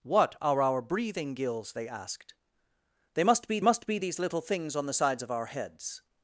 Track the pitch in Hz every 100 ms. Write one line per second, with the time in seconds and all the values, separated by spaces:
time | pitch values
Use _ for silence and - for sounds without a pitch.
0 | 117 202 165 - 151 139 135 131 117 190
1 | 226 185 143 131 131 113 101 117 117 113
2 | 92 - - _ _ _ _ _ _ _
3 | _ - 185 233 - 220 202 226 - 208
4 | 180 156 180 170 - 190 156 143 143 131
5 | 143 127 123 120 113 139 95 - - -
6 | _ _